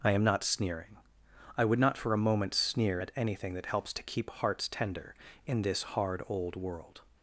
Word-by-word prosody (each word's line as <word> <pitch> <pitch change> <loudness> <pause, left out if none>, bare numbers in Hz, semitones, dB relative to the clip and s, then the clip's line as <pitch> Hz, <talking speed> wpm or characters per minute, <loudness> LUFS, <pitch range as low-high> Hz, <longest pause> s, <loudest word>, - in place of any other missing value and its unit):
I 105 - +6
am 100 +1 +4
not 105 -2 +4
sneering. 85 -6 -1 0.6
I 115 - +5
would 115 +1 +4
not 135 +2 +5
for 115 - 0
a 105 0 +3
moment 105 -3 +2
sneer 100 -7 +3
at 95 - -5
anything 100 -6 -2
that 90 - -7
helps - - -2
to - - -5
keep - - -4
hearts - - -1
tender - - -5 0.3
in 110 -3 0
this 100 -1 +1
hard 95 -3 -2
old 90 -3 -3
world. 90 -3 -8
100 Hz, 200 wpm, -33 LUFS, 95-110 Hz, 0.6 s, I